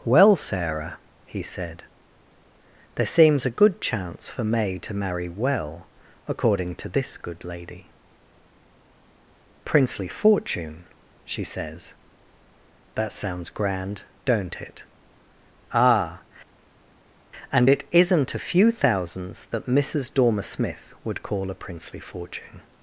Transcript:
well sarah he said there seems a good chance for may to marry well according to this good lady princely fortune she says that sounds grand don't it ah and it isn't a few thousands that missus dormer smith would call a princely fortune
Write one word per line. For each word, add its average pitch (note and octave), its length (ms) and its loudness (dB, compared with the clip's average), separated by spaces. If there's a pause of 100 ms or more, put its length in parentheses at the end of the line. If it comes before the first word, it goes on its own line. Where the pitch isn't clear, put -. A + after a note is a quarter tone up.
well F3+ 320 6
sarah E2 600 -4 (280)
he F#2+ 180 -6
said E2+ 400 -10 (1120)
there A2+ 120 0
seems D3+ 380 6
a B2 120 -2
good G#3 220 6
chance F2+ 480 -6
for - 160 -6
may G#2+ 360 0
to - 160 -8
marry F2+ 340 -2
well F2+ 640 -4 (360)
according F#2+ 500 0
to - 120 -8
this C3 280 -2
good - 260 -10
lady F2 480 -12 (1700)
princely B2+ 440 2
fortune F2 800 0 (360)
she - 200 -8
says D#2+ 500 -10 (1000)
that A2 180 -4
sounds F2+ 380 -6
grand G2 540 -4 (200)
don't G2+ 340 0
it - 260 -14 (880)
ah G#2+ 520 2 (1300)
and B2 160 6
it C#3 240 4
isn't F3 420 4
a A2 60 -6
few G#3 320 4
thousands F#2+ 760 -2
that A2 200 -4
missus C3+ 420 0
dormer A#2 340 2
smith - 600 -6
would G#2+ 180 -4
call F#2+ 300 -4
a F#2 40 -6
princely - 460 -10
fortune - 640 -12 (200)